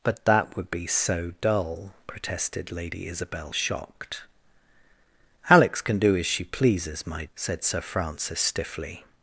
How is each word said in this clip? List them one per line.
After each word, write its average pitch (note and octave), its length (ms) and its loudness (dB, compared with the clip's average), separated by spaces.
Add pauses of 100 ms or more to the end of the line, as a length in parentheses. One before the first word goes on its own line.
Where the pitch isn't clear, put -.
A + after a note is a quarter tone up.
"But - 220 0
that G#2+ 300 4
would F#2 160 -6
be F2 160 -4
so F2 540 -2
dull!" F#2+ 540 0 (120)
protested - 640 -8
Lady F2 360 -8
Isabel, E2+ 460 -8
shocked. - 720 -6 (1300)
"Alex E3+ 320 8
can G#2 180 0
do G2+ 160 6
as F2 100 2
she - 180 -2
pleases, E2+ 640 0
my," D#2+ 200 -6 (100)
said - 280 -6
Sir E2+ 180 -2
Francis E2 580 -4
stiffly. - 680 -4 (160)